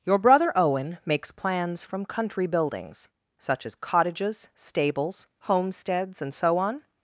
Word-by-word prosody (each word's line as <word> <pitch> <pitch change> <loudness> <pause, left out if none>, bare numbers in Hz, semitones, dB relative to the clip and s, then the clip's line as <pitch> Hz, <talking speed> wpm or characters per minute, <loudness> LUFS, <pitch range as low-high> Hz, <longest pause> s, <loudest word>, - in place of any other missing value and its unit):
Your 195 +2 +4
brother 270 +10 +7
Owen 155 -2 +2
makes 150 -4 0
plans 175 -2 -2
from 190 +1 -7
country 215 -3 -3
buildings 165 -4 -3 0.3
such - - -2
as - - -7
cottages, 175 +5 0
stables, 145 +4 -1
homesteads, 185 -2 -1
and 140 -1 -5
so 170 +1 +3
on? 210 +10 -1
180 Hz, 135 wpm, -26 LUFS, 165-195 Hz, 0.3 s, brother